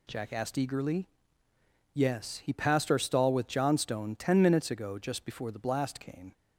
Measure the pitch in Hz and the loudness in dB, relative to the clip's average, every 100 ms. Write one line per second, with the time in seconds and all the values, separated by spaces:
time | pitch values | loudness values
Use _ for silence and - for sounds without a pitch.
0 | - 113 107 117 113 139 131 135 143 175 | -8 -8 -6 -6 -4 -2 -2 -2 -2 -4
1 | 190 _ _ _ _ _ _ _ _ 147 | -6 _ _ _ _ _ _ _ _ 0
2 | 131 117 - - - 127 147 151 - 139 | 0 0 -10 -10 -8 0 2 2 2 0
3 | - 131 131 131 117 131 139 151 - 110 | 2 2 4 2 -2 0 2 2 0 -4
4 | 107 107 - 190 185 165 - 113 104 101 | -6 -4 2 6 8 6 0 -8 -6 -8
5 | 131 123 - - 120 104 123 135 139 - | -8 -8 -10 -8 -10 -6 -4 -2 -4 -8
6 | - - 92 _ _ | -18 -16 -18 _ _